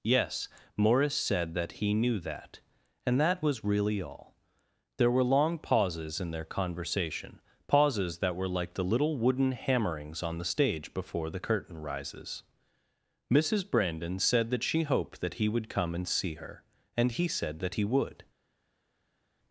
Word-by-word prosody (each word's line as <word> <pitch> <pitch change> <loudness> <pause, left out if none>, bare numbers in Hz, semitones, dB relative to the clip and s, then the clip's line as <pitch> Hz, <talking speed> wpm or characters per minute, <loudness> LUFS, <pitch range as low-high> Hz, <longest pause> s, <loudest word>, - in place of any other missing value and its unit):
Yes, - - +2 0.3
Morris 125 +8 +4
said 90 -11 0
that 85 0 -3
he 105 0 0
knew 115 0 +2
that. - - -9 0.5
And 125 +2 +3
that 180 +4 +3
was 145 -7 0
really 105 0 +1
all. - - -12 0.6
There 120 0 +5
were 130 +1 +4
long 145 +6 +3
pauses 80 - 0
in 85 -2 -4
their 80 -1 -5
conversation, 90 -1 -3 0.3
pauses 110 - +3
that 90 -1 0
were 95 +1 -2
like 90 -1 -3
the 95 - -1
little 140 - +1
wooden 130 +2 +3
hammerings 85 - -1
on 85 -1 -3
the 85 - -6
stage 90 - +1
before 80 -1 -4
the 95 - -6
curtain 95 -6 -2
rises. 70 -2 -7 0.9
Missus 160 - +4
Brandon 90 - 0
said 115 +3 +3
that 125 -2 0
she 160 +4 +2
hoped 145 -4 -1
that - - -3
he 110 -2 +1
would 110 +1 -1
come 85 -1 -1
and 90 +1 -4
see 85 -2 0
her, 80 +1 -13 0.3
and 120 +1 +3
he 175 +9 0
said 80 - -3
that 95 +2 -3
he 105 -2 +1
would. 130 +6 -1
105 Hz, 165 wpm, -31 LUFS, 85-130 Hz, 0.9 s, There